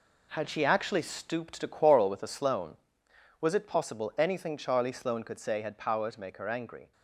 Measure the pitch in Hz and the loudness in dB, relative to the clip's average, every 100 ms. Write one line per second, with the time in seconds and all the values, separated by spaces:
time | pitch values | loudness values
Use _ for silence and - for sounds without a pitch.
0 | _ _ _ - 147 160 143 196 - 151 | _ _ _ -6 -4 0 4 4 2 -2
1 | 143 - - 165 165 - 147 - 156 135 | -2 -10 -4 -4 -4 -8 -8 4 8 8
2 | 98 98 110 - 139 113 82 - _ _ | 6 0 -8 -2 -2 -2 -6 -14 _ _
3 | _ - - _ 160 208 - 170 - 107 | _ -20 -20 _ 0 0 0 -2 -2 -6
4 | 107 - 165 185 170 147 - 127 123 127 | -4 0 0 0 -6 -8 0 0 0 -4
5 | 127 117 110 107 - 107 107 104 - 110 | -4 -4 -6 -8 -4 -4 -4 -6 -2 -2
6 | 107 113 95 - 101 120 113 71 - _ | -2 -6 -12 -8 -6 -6 -8 -14 -20 _